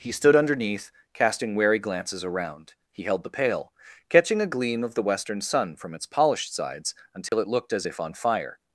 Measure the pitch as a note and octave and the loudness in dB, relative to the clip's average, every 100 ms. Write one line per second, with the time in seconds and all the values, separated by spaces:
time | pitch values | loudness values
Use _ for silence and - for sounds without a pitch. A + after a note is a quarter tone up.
0 | B2 - D3 D3 D3+ C3+ G#2+ G2+ - _ | -8 4 8 8 4 0 -2 -4 -10 _
1 | _ - A2+ - A2+ G#2 G#2 A2 G#2 F2+ | _ 0 0 2 -4 2 4 2 0 -4
2 | F2+ F#2+ F2+ F2+ E2+ D2+ D#2+ _ _ - | -6 -8 -6 -4 -6 -10 -20 _ _ -10
3 | F#2+ F#2+ - - C3 F2 - _ - - | -2 -2 -4 -2 -2 -2 -6 _ -20 -20
4 | _ E3+ F3 G#3+ G3+ B2+ B2 A#2 A#2 A#2 | _ 4 6 -2 0 -2 -2 -2 -2 0
5 | G2+ G2 - G#2 - C#3+ F#2 D2+ F2 D#2+ | 0 -2 -2 -6 -2 -2 -2 -8 -14 -12
6 | - - D3+ A#2+ - - C#2 C#2+ - - | -6 2 2 2 -4 -6 -8 -6 -10 -10
7 | - G2 - A2 G2+ A#2+ - G#2+ F2 - | -18 -14 -2 -2 0 -2 -2 -4 -4 -6
8 | E2 - A#2+ G#2+ C#2+ - _ | -8 -4 -2 -2 -4 -14 _